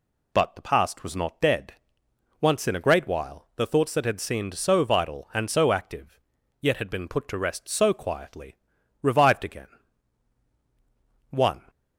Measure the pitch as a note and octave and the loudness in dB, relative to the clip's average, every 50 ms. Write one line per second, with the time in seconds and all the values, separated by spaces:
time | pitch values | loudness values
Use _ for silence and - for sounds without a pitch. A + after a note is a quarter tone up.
0 | _ _ _ _ _ _ _ G#2 F2 - _ - _ - C#3 A#2+ F#2 - - - | _ _ _ _ _ _ _ 0 0 0 _ -20 _ 0 2 2 2 0 -4 -12
1 | - F#2 D#2 F#2 F2 D#2+ _ _ - D#3 A#2+ D2+ C#2 - - _ _ _ _ _ | -14 -10 -6 -4 -6 -6 _ _ 0 0 0 0 -4 -16 -20 _ _ _ _ _
2 | _ _ _ _ _ _ _ _ - D#3 D3 - - A#2+ F#2+ F2 - C3+ D#3+ F#3 | _ _ _ _ _ _ _ _ 0 0 0 0 -2 -4 -4 0 2 4 4 4
3 | D#3 - F2 D#2+ C#2+ C2+ C#2+ D2+ _ _ _ - A#2 - - D#3 D#3 - - D#3+ | 2 -2 -4 -4 -4 -8 -12 -18 _ _ _ -6 -4 0 2 0 0 0 -2 -2
4 | C3+ A#2 G#2+ F#2+ - - B2 A2 G2+ F#2+ F2 - - - F#3+ F#3 D3 - A2+ F#2 | -2 -2 -4 -4 -6 -6 -4 -4 -4 -6 -8 -4 0 2 2 2 4 4 2 2
5 | E2+ D#2 D2 C#2 - _ - A2 A2 G#2+ - D#3+ D#3+ B2+ G2+ F#2 - _ - C#2+ | 2 -2 -8 -14 -14 _ -4 -4 -4 0 2 2 4 4 2 0 -2 _ -14 -14
6 | C2+ - _ _ _ _ _ _ _ _ _ _ - C#3 B2+ - A2+ F#2+ G#2 F#2+ | -14 -18 _ _ _ _ _ _ _ _ _ _ -2 -2 0 0 -4 -6 -6 -8
7 | F2+ E2+ - C#3+ - - - F#2+ F#2 F2 - - _ - - - G#3+ G#3+ F#3+ - | -6 -4 -6 -6 -6 -4 -6 -4 -4 -4 -4 -6 _ -8 0 2 2 2 2 -2
8 | - - D#2+ C#2 C#2 - - D#2 C#2+ C2+ _ _ _ _ _ _ _ _ _ _ | -4 -6 -6 -6 -10 -16 -16 -18 -18 -18 _ _ _ _ _ _ _ _ _ _
9 | - C#3 A#2+ D3 C#3+ C3+ A#2+ - - D#2+ - D2 C2+ _ _ _ _ _ _ _ | -2 2 4 6 6 6 6 2 -2 -12 -10 -14 -18 _ _ _ _ _ _ _
10 | _ _ _ _ _ _ _ _ _ _ _ _ _ _ _ _ _ _ _ _ | _ _ _ _ _ _ _ _ _ _ _ _ _ _ _ _ _ _ _ _
11 | _ _ _ _ _ _ - C3 C3 G#2 D2 C2 _ _ _ _ _ _ _ | _ _ _ _ _ _ 0 2 2 2 0 -4 _ _ _ _ _ _ _